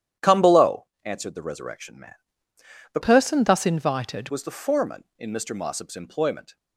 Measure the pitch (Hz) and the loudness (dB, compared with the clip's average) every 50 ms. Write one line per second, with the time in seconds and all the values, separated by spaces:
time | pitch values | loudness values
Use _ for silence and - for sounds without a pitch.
0 | _ _ _ _ - 196 190 196 180 180 175 165 131 78 - - _ _ _ _ | _ _ _ _ 2 2 4 6 6 6 8 8 6 6 2 -6 _ _ _ _
1 | _ 107 101 - - 101 80 87 76 78 73 65 64 62 55 _ - - 58 65 | _ -10 -10 -8 -10 -12 -12 -10 -10 -10 -10 -10 -12 -14 -14 _ -18 -20 -20 -20
2 | 62 58 - _ _ _ _ _ _ _ _ _ _ - - - - _ _ 156 | -20 -20 -20 _ _ _ _ _ _ _ _ _ _ -20 -20 -20 -20 _ _ -4
3 | - - 226 262 262 - 311 294 233 - 190 - - 180 165 156 - 156 135 131 | 4 6 6 6 4 2 0 0 2 2 2 2 2 -2 -2 0 -2 -2 -4 -4
4 | 123 - - 107 127 - 143 135 - 160 - - - - 294 294 226 123 57 - | -8 -8 -10 -12 -10 -8 -10 -10 -10 -12 -14 -8 -4 -2 -2 -2 -2 -4 -8 -16
5 | _ _ _ _ 117 110 107 113 - - 117 98 85 73 69 - - _ - 90 | _ _ _ _ -10 -8 -8 -8 -8 -8 -8 -6 -6 -8 -8 -8 -12 _ -14 -16
6 | 87 - - - 156 147 120 - _ - _ _ _ _ _ | -16 -12 -4 -4 -2 -2 -4 -6 _ -20 _ _ _ _ _